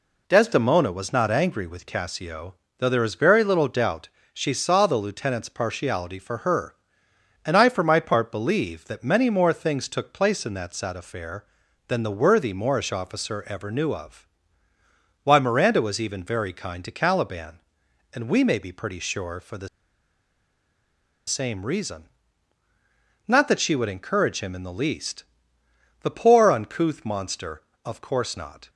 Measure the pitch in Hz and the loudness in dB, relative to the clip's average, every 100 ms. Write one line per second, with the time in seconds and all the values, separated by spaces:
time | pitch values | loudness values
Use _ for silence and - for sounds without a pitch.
0 | _ _ _ 190 233 143 117 170 127 90 | _ _ _ 6 6 2 4 4 2 -2
1 | 95 127 107 117 180 123 87 90 - 104 | -2 0 2 2 0 -2 -8 -10 -6 -6
2 | 90 - 85 80 87 - _ _ 127 127 | -6 -10 -10 -10 -12 -16 _ _ 0 2
3 | 113 - 156 220 202 180 139 123 110 82 | 0 2 6 6 4 2 2 2 0 -2
4 | - _ _ - 151 135 - 185 208 123 | -12 _ _ -6 -4 -2 2 4 4 2
5 | 101 101 139 120 - - 113 - 139 98 | -2 -4 -4 -4 -8 -4 -4 -2 -2 -2
6 | 87 95 - 120 180 156 76 _ _ _ | -4 -12 -8 -4 0 0 -2 _ _ _
7 | _ _ _ _ - 185 247 247 160 160 | _ _ _ _ 2 6 6 4 4 4
8 | - 117 113 107 120 208 95 80 - 104 | 4 2 2 -2 0 0 -2 -8 -12 -8
9 | 120 208 262 196 175 160 170 139 - - | 0 2 2 4 2 2 -2 -2 -4 -6
10 | - - 202 196 120 95 87 - 98 90 | -8 -2 0 0 -6 -6 -8 -8 -8 -8
11 | - 92 82 98 _ _ _ _ - 120 | -12 -12 -10 -12 _ _ _ _ -6 -2
12 | 110 101 156 220 123 95 117 131 - 98 | -2 2 4 4 0 -4 -2 -2 -2 -6
13 | 92 107 - 107 - 98 101 117 156 90 | -8 -10 -8 -8 -8 -10 -6 -4 -4 -6
14 | 76 - _ _ _ _ _ _ _ _ | -10 -20 _ _ _ _ _ _ _ _
15 | _ _ - 147 127 120 202 202 110 101 | _ _ 4 4 6 2 2 2 -2 -4
16 | 110 98 90 117 98 - 95 87 90 - | -6 -6 -4 -4 -4 -8 -10 -10 -12 -2
17 | 175 190 135 87 80 82 _ _ _ _ | 0 0 -2 -8 -12 -18 _ _ _ _
18 | _ - 113 220 254 117 92 87 107 90 | _ -10 -2 2 2 0 -4 -8 -8 -8
19 | - - 87 87 - 101 95 _ _ _ | -8 -6 -6 -10 -12 -12 -12 _ _ _
20 | _ _ _ _ _ _ _ _ _ _ | _ _ _ _ _ _ _ _ _ _
21 | _ _ - - 131 98 104 196 190 80 | _ _ -8 -4 -4 -4 -4 -4 -6 -12
22 | 78 _ _ _ _ _ _ _ _ _ | -18 _ _ _ _ _ _ _ _ _
23 | _ _ - 254 285 196 - 143 110 92 | _ _ 2 2 4 0 2 0 0 -4
24 | - 202 151 - 98 92 92 90 151 110 | -4 0 0 -2 -8 -8 -10 -4 -4 -4
25 | - - _ _ _ _ _ _ _ _ | -8 -12 _ _ _ _ _ _ _ _
26 | 151 - 233 233 208 123 104 - 165 147 | -8 2 6 8 8 4 -2 -2 -2 -2
27 | 110 101 95 - 87 78 _ _ - 113 | -6 -6 -6 -8 -10 -12 _ _ -12 -12
28 | - 131 113 - 76 73 - | -4 -2 -2 -8 -12 -16 -20